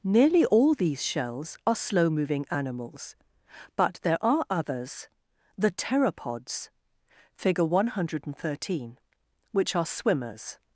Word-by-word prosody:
Nearly 265 - +6
all 255 +9 +6
these 165 - -1
shells 145 +2 -4
are 230 - +5
slow 175 -7 +2
moving 150 -2 -1
animals, 125 -4 -6 0.6
but - - +1
there 165 0 +2
are 265 +8 +3
others, 140 -9 -4 0.5
the 215 - +3
pteropods 180 - -2 0.7
(Figure 180 -2 +2
one 180 +5 +3
hundred 170 - -4
thirteen), 145 -4 -5 0.5
which 195 -1 +1
are 170 -1 +2
swimmers. 120 - -2
165 Hz, 115 wpm, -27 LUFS, 140-205 Hz, 0.7 s, Nearly